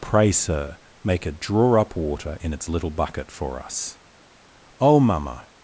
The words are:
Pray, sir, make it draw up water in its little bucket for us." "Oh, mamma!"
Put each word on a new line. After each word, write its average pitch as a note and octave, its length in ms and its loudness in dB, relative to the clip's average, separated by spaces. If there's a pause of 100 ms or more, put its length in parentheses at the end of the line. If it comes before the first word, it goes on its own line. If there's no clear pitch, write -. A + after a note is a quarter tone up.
Pray, G#2+ 300 4
sir, D2 460 -2 (260)
make F2+ 220 0
it D#2 140 -8
draw A2+ 400 4
up G#2+ 160 -2
water D2+ 440 -6
in D#2+ 120 -4
its D2 160 -8
little E2 220 -2
bucket D2+ 400 -6
for C2 320 -10
us." - 380 -12 (800)
"Oh, D3 180 6
mamma!" D2+ 520 0 (140)